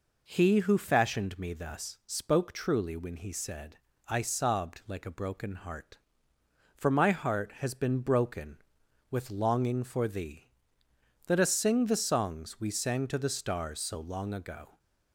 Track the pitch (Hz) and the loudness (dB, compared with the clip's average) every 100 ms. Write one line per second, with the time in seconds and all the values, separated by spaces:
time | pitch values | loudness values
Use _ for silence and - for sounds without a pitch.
0 | _ _ _ - 180 214 185 202 - 131 | _ _ _ 4 6 6 4 2 4 4
1 | 113 - 98 87 87 85 82 76 - - | 4 0 -4 -4 -6 -6 -8 -10 -12 -14
2 | - - - 156 175 - - 131 85 82 | -10 -10 2 2 2 -6 0 0 0 -6
3 | 87 82 95 87 - 78 78 - _ _ | -8 -8 -8 -8 -8 -10 -12 -18 _ _
4 | - 120 110 - 127 104 82 - - 95 | -4 -2 -2 0 2 2 -2 -10 -10 -8
5 | 95 85 98 95 104 92 90 78 - - | -8 -4 -4 -4 -8 -8 -10 -10 -12 -20
6 | _ _ _ _ _ _ _ _ 143 139 | _ _ _ _ _ _ _ _ 2 6
7 | 185 180 135 104 104 - 135 - 127 131 | 4 4 0 0 -2 -4 -6 -2 0 0
8 | 131 123 120 - 76 73 _ _ _ _ | 4 4 4 -4 -12 -16 _ _ _ _
9 | _ 127 - 101 110 120 123 123 123 127 | _ -6 -4 0 2 4 2 0 -2 -2
10 | 113 98 80 78 _ _ _ _ _ _ | -2 -2 -6 -10 _ _ _ _ _ _
11 | _ _ - 175 180 - 214 240 226 220 | _ _ 0 4 4 4 4 4 2 2
12 | - 131 98 78 78 - 110 - 127 127 | 2 2 2 -4 -10 -6 -4 -2 0 0
13 | 131 139 135 - - 87 80 76 - 80 | 0 -2 -2 -4 -4 -2 -4 -6 -6 -6
14 | 80 92 98 101 90 78 76 _ _ _ | -6 -6 -4 -6 -8 -12 -16 _ _ _
15 | _ | _